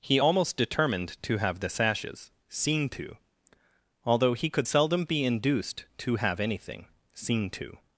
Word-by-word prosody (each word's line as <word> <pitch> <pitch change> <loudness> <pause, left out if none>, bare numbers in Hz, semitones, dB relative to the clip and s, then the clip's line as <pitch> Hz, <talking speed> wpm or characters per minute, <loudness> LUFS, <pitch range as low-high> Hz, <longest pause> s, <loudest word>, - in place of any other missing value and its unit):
He 135 0 +4
almost 160 +5 +4
determined 120 - 0
to 110 -3 -1
have 95 -4 -1
the 95 -2 -3
sashes" 110 -3 -1 0.2
seen 150 -2 +1
to," - - -11 0.9
although 120 +1 +4
he 160 +7 -1
could 140 -4 -1
seldom 155 +6 +3
be 150 -3 +1
induced 125 +3 -1
to 120 - -1
have 105 -3 0
anything" 105 -2 -5 0.3
seen 110 -5 -1
to." - - -10
125 Hz, 150 wpm, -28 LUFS, 110-150 Hz, 0.9 s, He